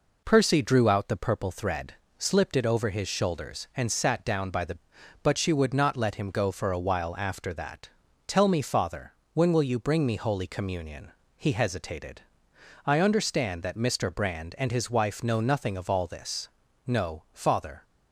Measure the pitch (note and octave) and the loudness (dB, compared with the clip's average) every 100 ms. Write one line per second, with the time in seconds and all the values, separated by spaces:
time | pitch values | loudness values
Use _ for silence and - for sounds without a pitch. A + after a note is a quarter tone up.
0 | _ _ - A3 - D#3+ A2+ C3 A2+ G2+ | _ _ 4 6 6 2 6 6 6 4
1 | - A2 - G#2+ F#2+ - G2+ E2 C2 - | 0 -4 -2 -2 -4 -4 -4 -4 -8 -18
2 | _ _ - G3 F#3+ C3+ A#2 A#2 A2+ G2+ | _ _ 0 2 2 0 2 0 0 -2
3 | F#2+ - G2 E2 - - - - A#2 - | -4 -2 -2 -2 -8 -12 -10 -4 -2 0
4 | D3 A#2+ - G2+ F#2+ F2+ E2+ F2 _ - | 0 -2 -2 -4 -2 -4 -4 -8 _ -20
5 | - - D3 C#3+ - D3 C3 C3+ C#3+ C3 | -20 -2 0 2 2 2 2 2 0 0
6 | A2 - G2+ A2 G2+ - G#2 F2+ F2+ F2+ | -2 -2 -4 0 -2 0 -2 0 0 0
7 | E2+ F2 G2 - F#2+ D#2+ D2 - - _ | -2 -4 -6 -4 -8 -8 -10 -12 -20 _
8 | _ _ - F#3+ G3+ E3+ B2+ A#2 F2 - | _ _ -2 4 4 4 2 0 0 -4
9 | B2+ _ _ D#3 F3 D#3+ C#3 B2 - D#3+ | -14 _ _ 2 4 4 2 0 0 2
10 | C3+ G#2 A#2 G2 F#2 - G2 F2+ D#2+ D2+ | 2 0 -2 -2 -4 -4 -4 -4 -8 -12
11 | F2+ _ _ _ D#3+ A2+ G#2+ E2+ - D#2+ | -16 _ _ _ -2 0 0 -2 -8 -10
12 | - - _ _ _ _ - - - D3 | -10 -16 _ _ _ _ -20 -8 0 2
13 | G3 G#3+ - D#3+ A2 F2 F2+ G2+ A#2+ - | 2 2 0 -2 -2 -4 -6 -2 -2 0
14 | G2 - G2+ E2 D#2+ - C3 B2 G#2+ A#2+ | -2 0 -2 -2 -8 -4 -2 -2 0 0
15 | G#2+ - A#2 A2+ A#2 C#3 A#2+ F#2 F2+ F#2+ | 0 -2 0 0 2 0 -2 -4 0 0
16 | F2 - - - - _ _ _ - A#2+ | 0 -8 -8 -8 -10 _ _ _ -4 -2
17 | F2 D#2 _ - D#3+ G#2+ D#2 C#2 _ _ | -2 -6 _ -2 0 0 -2 -16 _ _
18 | _ | _